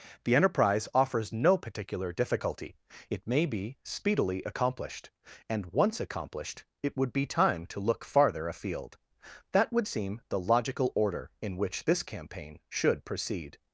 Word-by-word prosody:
The 120 - +4
enterprise 110 - +5
offers 130 -5 +3
no 130 +12 +5
particular 100 -4 -6
difficulty; 85 - -2 0.4
it - - -5
may 140 +8 +3
be 110 - -5
speedily 95 - 0
accomplished, 125 0 -3 0.4
and 105 -4 -3
once 215 - +2
accomplished, - - -7 0.2
it 145 0 -2
would 135 -1 0
be 140 0 +1
time 85 -9 +2
to 100 - -8
look 115 +3 0
farther 140 - +4
afield. 85 - -6 0.6
That 220 +5 +4
would 235 -3 +2
seem 105 - -4
the 100 - 0
logical 120 +6 +2
order 105 -4 0
in 95 -4 -5
which 100 - -3
this - - +3
campaign 75 0 -11
should - - +1
proceed." 75 -4 -5
115 Hz, 150 wpm, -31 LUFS, 100-140 Hz, 0.6 s, enterprise